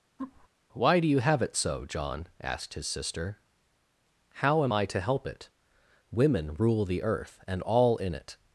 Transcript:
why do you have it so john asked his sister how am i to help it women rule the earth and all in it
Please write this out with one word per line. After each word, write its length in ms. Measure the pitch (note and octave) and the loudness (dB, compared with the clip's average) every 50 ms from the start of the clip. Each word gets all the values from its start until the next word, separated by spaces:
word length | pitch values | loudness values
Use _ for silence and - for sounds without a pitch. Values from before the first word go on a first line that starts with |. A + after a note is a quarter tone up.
| _ _ _ _ C4+ C4 _ - - _ _ _ _ _ _ | _ _ _ _ -14 -14 _ -20 -20 _ _ _ _ _ _
why 280 | - A2 C#3+ F3 F3+ | 0 2 4 4 4
do 60 | E3 | 4
you 120 | D#3+ C#3 C3+ | 4 2 4
have 220 | A#2 D3+ D#3 B2 | 4 2 2 2
it 140 | G#2 - - | 0 -2 -2
so 280 | - - E2+ C#2+ C2+ D2+ | -4 -2 -2 -4 -4 -6
john 420 | C#2+ - - D2 C#2+ B1+ D2 D#2+ - _ _ | -6 -6 -4 -4 -4 -6 -6 -10 -12 _ _
asked 360 | - C2 B1 - - - - | -6 -6 -6 -6 -8 -12 -10
his 120 | D#2 D2+ | -10 -8
sister 540 | - - D2 - - - D#2+ E2 F#2+ G#2+ _ _ _ _ _ _ _ _ _ _ _ _ _ _ _ _ _ _ _ _ | -6 -8 -6 -8 -8 -6 -6 -6 -6 -8 _ _ _ _ _ _ _ _ _ _ _ _ _ _ _ _ _ _ _ _
how 280 | - - C#3 D3+ D#3+ D3 | -2 0 2 2 2 2
am 100 | B2 | 2
i 140 | G#2+ G#2 G2+ | 2 0 0
to 140 | G2 - G2+ | 0 -2 -2
help 260 | F2+ A2+ C3+ C3+ - | 0 0 -2 -2 -2
it 220 | D2+ - - - - _ _ _ _ _ _ _ _ _ _ _ _ | -8 -12 -12 -18 -20 _ _ _ _ _ _ _ _ _ _ _ _
women 440 | - G2+ C3+ D#3 C3 F2 D#2 D2+ D2+ | 2 2 4 4 4 2 -2 -4 -2
rule 280 | D2+ A2+ A#2 A2+ G#2+ G#2 | 2 2 2 4 2 0
the 180 | F2+ F#2 E2+ | 0 -2 -2
earth 380 | - A2+ G#2 - - - - - - - | 0 -2 -2 -2 -4 -12 -18 -18 -8 -6
and 140 | F#2 F2+ | -6 -4
all 380 | - - A2 A#2+ B2 A#2+ A#2 - | -2 2 4 4 4 4 4 2
in 180 | F#2+ F#2 D#2 | -2 -4 -4
it 200 | C#2+ - - - _ _ _ | -6 -8 -14 -20 _ _ _